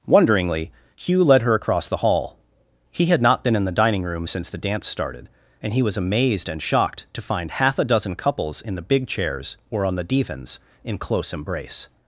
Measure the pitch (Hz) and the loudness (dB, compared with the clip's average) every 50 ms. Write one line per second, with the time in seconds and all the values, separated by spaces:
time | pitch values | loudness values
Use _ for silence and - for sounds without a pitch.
0 | _ - 139 202 190 120 107 95 90 87 82 82 80 - _ _ _ _ _ - | _ 6 6 6 8 6 4 4 4 2 0 -2 -2 -6 _ _ _ _ _ -8
1 | - - 180 185 180 147 135 131 113 120 110 107 - - 98 85 - - 95 - | -2 0 2 4 6 6 6 6 6 4 2 2 2 0 0 0 0 -2 -4 0
2 | - 110 92 82 62 - - _ _ _ _ _ _ _ _ _ _ _ - - | 2 2 2 2 -2 -6 -14 _ _ _ _ _ _ _ _ _ _ _ -2 0
3 | 175 160 180 139 120 120 127 - - 127 113 104 98 95 87 107 110 113 107 95 | 2 2 4 4 4 4 4 4 2 0 2 2 0 0 2 2 2 2 2 0
4 | 90 90 85 82 85 82 - 87 85 - - 85 - 98 104 107 - - - - | -2 -4 -4 -4 -4 -4 -4 -6 -6 -8 -8 -6 -4 -4 -4 -4 -4 -6 -4 -4
5 | 80 67 62 62 62 - _ _ _ _ _ _ - 110 104 131 127 107 95 107 | -6 -6 -8 -12 -18 -20 _ _ _ _ _ _ -6 -2 0 0 0 0 0 0
6 | 90 92 101 117 131 131 110 92 - - 80 78 - - 139 127 104 - - - | -2 0 2 2 2 2 0 0 -2 -6 -6 -6 -4 0 2 2 2 0 -2 -10
7 | - _ - - - - 110 90 87 78 - - 131 135 135 - 151 113 120 107 | -14 _ -12 -12 -6 -4 -4 -4 -4 -6 -4 0 0 0 0 0 0 2 2 0
8 | - 98 87 - - 143 135 - 85 78 76 - - 110 95 90 82 - 135 139 | 0 -2 -6 -2 -2 -2 -2 -2 -6 -6 -6 -8 -6 -6 -8 -8 -2 0 0 0
9 | 139 - - - 90 78 69 67 65 - - _ _ _ - 104 98 95 92 90 | 0 -2 -4 -4 -2 -4 -4 -6 -8 -10 -12 _ _ _ -4 -2 -2 0 -2 -4
10 | 85 85 127 139 131 - 76 65 64 - - - _ _ _ _ - 120 104 - | -4 -2 -2 -2 -2 -2 -6 -10 -6 -8 -8 -8 _ _ _ _ -8 -8 -8 -8
11 | - - 117 95 87 - - 78 76 95 90 78 65 - - - - - _ _ | -4 -4 -2 -2 -2 -4 -6 -6 -6 -6 -6 -8 -6 -6 -6 -6 -6 -8 _ _
12 | _ | _